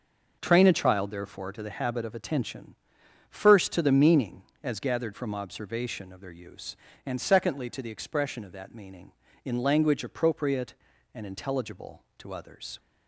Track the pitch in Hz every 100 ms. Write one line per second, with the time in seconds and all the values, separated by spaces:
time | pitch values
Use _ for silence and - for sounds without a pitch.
0 | _ _ _ _ - 180 190 175 135 104
1 | 101 101 101 - 95 101 104 - 127 120
2 | 113 113 - 151 113 110 - - _ _
3 | _ _ _ - 208 202 - - 147 135
4 | 151 160 104 95 _ _ 143 110 135 123
5 | 117 101 117 104 98 - 98 117 120 -
6 | 92 92 95 85 87 - - - - -
7 | - 127 - 190 185 139 123 - 117 107
8 | - 151 143 - 101 95 95 110 95 92
9 | 90 _ _ _ 135 120 131 151 156 143
10 | 120 - 165 - 143 135 123 _ _ _
11 | _ 120 101 98 139 135 110 92 92 82
12 | _ _ 95 92 82 82 - - _ _